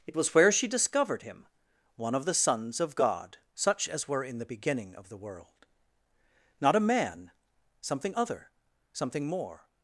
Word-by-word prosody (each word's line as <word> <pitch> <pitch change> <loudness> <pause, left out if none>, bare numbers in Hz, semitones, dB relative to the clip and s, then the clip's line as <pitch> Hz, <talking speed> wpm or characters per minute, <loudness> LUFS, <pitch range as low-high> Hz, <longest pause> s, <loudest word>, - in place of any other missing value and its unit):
It 160 0 -12
was 160 -1 +1
where 165 +5 +9
she 210 +5 +3
discovered 260 +3 +1
him - - -16 0.5
one 115 +2 -4
of 135 0 -2
the 185 - 0
sons 115 -6 +2
of 165 -5 -2
God - - -1 0.2
such 200 0 +1
as - - -4
were 135 -1 -2
in 125 -3 -10
the 120 - -8
beginning 115 -4 -5
of 95 0 -20
the 105 - -15
world, 100 -4 -16 1.0
not 140 - +5
a - - +6
man, 210 - 0 0.5
something 190 +9 -4
other, 235 0 -4 0.4
something 145 -2 -4
more. 180 +2 -7
145 Hz, 170 wpm, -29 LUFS, -, 1.0 s, where